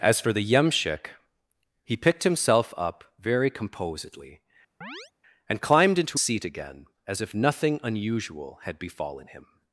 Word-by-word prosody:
As 110 +1 +5
for 115 - 0
the 105 -1 0
yemshik, 125 - +2 0.7
he 115 - -3
picked 165 +9 +2
himself 155 -11 +3
up 85 -1 -6 0.2
very 125 +4 +1
composedly, 90 - -10 1.1
and - - -3
climbed 180 +5 +6
into 155 -4 +1
seat 115 -6 +2
again 70 -4 -11 0.2
as 100 +3 -4
if 110 - -7
nothing 145 +6 +1
unusual 110 - -5
had - - -9
befallen 75 -6 -10
him. - - -20
110 Hz, 135 wpm, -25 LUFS, 90-145 Hz, 1.1 s, climbed